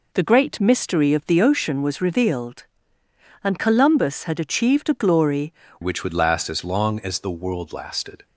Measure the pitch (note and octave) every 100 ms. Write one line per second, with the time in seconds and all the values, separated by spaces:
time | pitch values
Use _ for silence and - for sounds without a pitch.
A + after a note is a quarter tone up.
0 | _ - E3+ B3 - - G3+ B3+ - E3+
1 | C#3+ D3+ - E3+ A#3 D4 - C#3 C#3+ C#3
2 | F#3 F3 A#3 C3 A#2+ A#2+ _ _ _ _
3 | _ _ _ - G3 F#3+ A3 A3 C#4+ D#4+
4 | D3 - - D#3+ E3 - A#3 C#4+ - C#4+
5 | F#3+ E3 D3+ C#3+ D3+ _ - _ F2+ F2+
6 | F#2 E2+ D#2+ E2+ - D#2+ F2+ F#2+ G#2+ G#2+
7 | F#2+ F2+ F#2+ E2+ F#2 F2+ E2 C#2 C2 -
8 | - - _